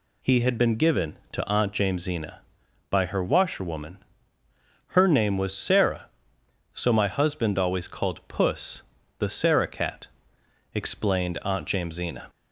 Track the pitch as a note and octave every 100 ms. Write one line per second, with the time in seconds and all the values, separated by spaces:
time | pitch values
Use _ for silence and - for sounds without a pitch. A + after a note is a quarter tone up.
0 | _ _ - B2+ A#2+ A#2 A#2+ A2+ D#3+ B2
1 | D#2+ - _ - - G#2 G2+ - G2 F2+
2 | F#2 F2 D#2 - _ _ _ _ _ F#2+
3 | F2+ G2 F2+ D#3+ F#3 - F2+ D#2 D2+ G2
4 | _ _ _ _ _ _ _ _ _ F#3
5 | F#3+ C3+ G#2+ G2 F#2+ - - G3 C#3 D2+
6 | - _ _ _ _ _ _ - B2 A2
7 | G2+ - D3+ - A2 G2 F#2 F#2 - -
8 | G2 F2 _ - D#3+ D#2 - - _ _
9 | _ _ G2+ - E3 D3 F2+ - D#2+ -
10 | - _ _ _ _ _ _ A2 - -
11 | G#2+ F#2 F2+ F2 G2 F#2+ D#2 F#2+ F2 E2+
12 | F2 C2 - _ _